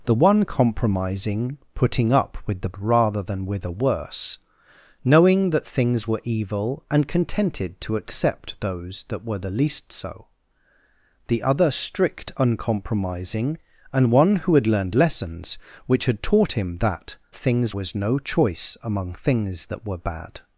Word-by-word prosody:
The 115 - +3
one 200 - +5
compromising, 110 - -1 0.2
putting 120 -2 +2
up 140 - +2
with 100 -4 -4
the 95 - -5
rather 105 0 +2
than 95 0 -6
with 100 -1 -5
a 90 - -5
worse, 125 +9 -2 0.7
knowing 180 +7 +6
that 155 - 0
things 120 -3 0
were 110 -1 -2
evil 110 +2 -4
and 150 -1 +2
contented 170 - -2
to 110 - -2
accept - - -1
those 95 +1 -6
that 110 -2 -8
were 110 -3 -4
the 95 - -7
least 140 +9 +2
so; - - -1 1.0
the 115 -2 0
other 140 +4 +3
strict, 185 +6 +2
uncompromising, 110 - -1 0.3
and 130 -3 +2
one 160 +11 +6
who 175 0 -1
had 140 -7 +5
learned 100 -5 0
lessons 90 - +1 0.3
which 130 0 +2
had 125 -6 -1
taught 210 - +2
him 90 -3 -4
that - - -3 0.2
things 120 -4 0
Was 100 -1 -2
no 105 +7 -1
choice 125 - +1
among 100 -5 -5
things 100 - -1
that - - -10
were 95 -3 -6
bad 85 -1 -10
115 Hz, 150 wpm, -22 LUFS, 100-135 Hz, 1.0 s, knowing